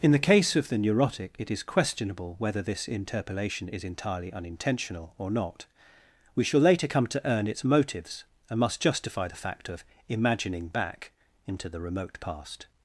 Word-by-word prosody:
In 160 - +7
the 145 - +9
case 180 +5 +7
of 155 - +2
the 115 - 0
neurotic 105 -2 +1
it - - -6
is - - -2
questionable 90 -3 -1
whether 105 -2 -1
this 105 -2 -4
interpolation 100 -3 -4
is 95 +2 -8
entirely 90 -1 -6
unintentional 90 -1 -4
or 95 -1 -5
not; 105 -5 -3 0.7
we 125 - +4
shall 145 - +5
later 170 -1 +7
come 140 -5 +2
to 140 0 -3
earn 110 -4 +2
its 110 - -4
motives 135 - +2 0.2
and 115 - -3
must 120 -3 +2
justify - - +1
the - - -10
fact - - -8
of - - -10 0.2
"imagining 110 -7 0
back" 85 - -4 0.4
into 95 -1 -6
the 85 0 -9
remote 90 +1 -6
past. - - -10
105 Hz, 175 wpm, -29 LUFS, 90-125 Hz, 0.7 s, the